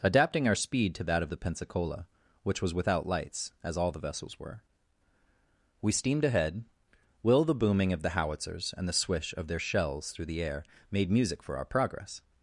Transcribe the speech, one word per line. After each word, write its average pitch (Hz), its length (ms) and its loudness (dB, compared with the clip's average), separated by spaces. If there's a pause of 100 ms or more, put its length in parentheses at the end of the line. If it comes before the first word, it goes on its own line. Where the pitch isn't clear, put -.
Adapting 135 440 4
our 104 80 6
speed 107 400 0
to - 80 -6
that 85 180 2
of 76 100 -4
the 78 80 -4
Pensacola, 82 680 -4 (360)
which - 180 -2
was 87 120 0
without 87 320 0
lights, - 460 -4 (120)
as 82 140 -4
all 87 140 2
the 80 80 -10
vessels - 400 -8
were, - 240 -12 (1160)
we 104 100 4
steamed 143 340 2
ahead, 98 400 2 (560)
will 127 220 6
the 156 120 4
booming 101 360 4
of 82 100 0
the 85 100 0
howitzers 82 680 -4
and 90 100 -2
the 87 60 -2
swish - 440 -2
of 87 100 -6
their 85 120 -2
shells 76 520 -2
through - 140 -8
the 80 160 -4
air 73 220 -4 (280)
made 101 200 2
music 107 320 2
for 69 140 -6
our 67 80 -4
progress. - 560 -4 (220)